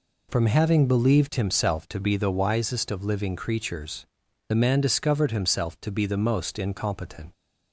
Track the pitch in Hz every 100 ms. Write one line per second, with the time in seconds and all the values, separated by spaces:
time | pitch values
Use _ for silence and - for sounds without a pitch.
0 | _ _ _ 120 113 127 160 160 131 127
1 | 127 143 139 - 101 - 104 80 - 101
2 | 101 101 101 92 98 113 110 123 - 98
3 | 101 104 98 90 - 113 - 78 76 -
4 | - _ _ _ _ 110 120 139 139 -
5 | 151 147 147 107 90 - 82 - - 101
6 | 101 101 110 104 - - 98 95 107 98
7 | 85 - 78 _ _ _ _